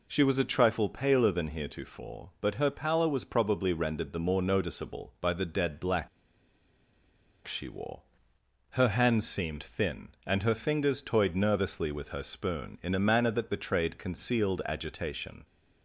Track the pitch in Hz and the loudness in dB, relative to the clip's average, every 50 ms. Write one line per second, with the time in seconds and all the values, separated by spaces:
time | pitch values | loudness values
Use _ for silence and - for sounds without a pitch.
0 | _ _ - - 143 135 131 135 131 - - - 123 110 107 - 107 95 - - | _ _ 2 4 4 4 4 2 0 0 4 4 4 4 6 2 -2 -2 -2 -2
1 | 135 139 139 127 120 104 82 87 80 78 78 82 73 69 - 69 67 - - - | 2 2 4 6 4 4 4 2 -2 -2 -4 -6 -6 -6 -8 -10 -12 -12 -12 -14
2 | - 55 57 53 - - _ _ - 104 - 110 147 143 139 - 143 156 165 165 | -12 -10 -12 -12 -14 -16 _ _ -2 -2 0 2 -2 -2 -2 -2 -4 0 0 2
3 | 165 160 147 127 - - - 123 107 101 104 85 95 92 87 80 82 78 78 76 | 2 2 0 -2 -4 0 0 0 2 2 2 2 2 0 2 2 0 -2 0 -2
4 | 80 71 69 85 82 90 95 95 90 95 98 98 85 87 - - 78 - - - | -4 -4 -4 -2 0 2 2 2 2 2 2 2 0 -2 -6 -8 -8 -8 -8 -12
5 | - - _ _ - 87 90 85 92 85 78 98 87 85 73 76 - 90 92 85 | -12 -12 _ _ -2 -2 0 0 -4 -2 0 -2 -2 -2 -2 -4 -2 -2 -2 -2
6 | 82 - _ _ _ _ _ _ _ _ _ _ _ _ _ _ _ _ _ _ | -4 -6 _ _ _ _ _ _ _ _ _ _ _ _ _ _ _ _ _ _
7 | _ _ _ _ _ _ _ _ _ - - - 71 62 52 50 50 50 50 - | _ _ _ _ _ _ _ _ _ -10 -8 -8 -8 -8 -8 -10 -10 -10 -10 -14
8 | _ _ _ _ _ _ _ _ _ _ _ _ _ _ - 131 127 113 98 123 | _ _ _ _ _ _ _ _ _ _ _ _ _ _ 2 2 2 4 4 4
9 | 123 123 117 110 104 - - - 90 80 76 73 - - - - 107 87 65 50 | 4 4 4 4 2 2 0 0 -2 -2 -4 -8 -10 -10 -2 -2 0 0 -2 -6
10 | - - - _ _ 92 98 98 98 117 107 110 - 151 151 151 143 143 131 - | -14 -20 -20 _ _ -2 0 2 2 0 0 0 0 -2 0 2 2 0 0 0
11 | - - - 110 101 92 82 92 101 107 104 92 95 90 - - 85 76 73 73 | -4 2 2 4 4 4 2 2 2 4 4 2 2 -2 -2 -4 -4 -2 -2 -4
12 | 73 - - 71 67 - - - - 92 85 73 58 50 52 - - 87 95 95 | -6 -6 -8 -6 -4 -4 -4 -2 -2 -2 -2 -4 -6 -10 -14 -8 -4 -2 0 2
13 | 98 107 110 117 120 117 104 117 110 - 101 95 - - 101 87 82 82 - - | 2 4 4 4 2 2 0 -2 -2 -2 -6 -6 -2 -2 0 2 2 0 -2 -4
14 | - 92 87 - - - 123 113 104 98 92 85 - - 78 78 - 78 - - | -6 -6 -4 -2 -2 0 2 2 2 0 0 -2 -2 -4 -4 -4 -6 -8 -6 -6
15 | 87 78 71 - - 80 76 - - _ _ _ _ _ _ _ | -6 -6 -6 -6 -10 -10 -12 -16 -20 _ _ _ _ _ _ _